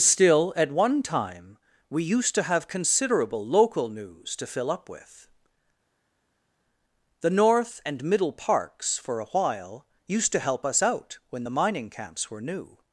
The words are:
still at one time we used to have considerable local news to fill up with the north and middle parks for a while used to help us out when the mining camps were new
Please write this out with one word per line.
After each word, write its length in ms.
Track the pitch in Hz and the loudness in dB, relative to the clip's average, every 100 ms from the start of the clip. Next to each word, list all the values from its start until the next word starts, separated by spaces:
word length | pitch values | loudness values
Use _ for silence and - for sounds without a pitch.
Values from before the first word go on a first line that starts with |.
still 500 | - - 185 156 180 | 4 6 6 6 4
at 160 | 170 151 | 0 0
one 320 | 147 226 285 | 2 2 0
time 540 | - 156 98 90 90 104 _ _ _ | 0 -2 -4 -8 -20 -20 _ _ _
we 120 | 151 | -4
used 300 | 165 240 233 | 0 0 2
to 100 | - | 0
have 240 | 160 170 - | 0 0 -2
considerable 800 | 185 180 - 269 214 110 113 | -4 0 0 2 0 0 -4
local 420 | 104 180 226 175 117 | 2 4 4 2 -4
news 480 | 107 101 82 - - | -8 -14 -14 -12 -10
to 100 | 127 | -8
fill 240 | 139 123 | -4 -4
up 180 | 180 - | -6 -8
with 380 | 80 - - - _ _ _ _ _ _ _ _ _ _ _ _ _ _ _ _ _ _ _ | -18 -18 -20 -20 _ _ _ _ _ _ _ _ _ _ _ _ _ _ _ _ _ _ _
the 100 | 165 | 0
north 520 | 190 220 233 233 - | 4 4 4 0 -8
and 200 | 151 139 | -8 -6
middle 280 | 151 202 170 | 0 0 0
parks 640 | - - 160 85 _ - - | -4 0 0 0 _ -8 -6
for 240 | - 113 | -6 -6
a 60 | 107 | -2
while 600 | 185 170 104 92 117 _ _ - | 0 0 -2 -10 -16 _ _ -4
used 260 | 214 208 | -2 0
to 120 | 170 135 | 0 0
help 180 | 131 | -2
us 200 | 139 127 | -2 2
out 340 | 214 247 - - _ | 2 0 -8 -20 _
when 140 | 127 | -8
the 120 | 120 131 | -4 0
mining 340 | 196 180 107 | 0 -2 -8
camps 400 | - 98 80 - | -12 -12 -10 -10
were 120 | 107 | -8
new 380 | 127 185 87 - _ | -8 -8 -10 -20 _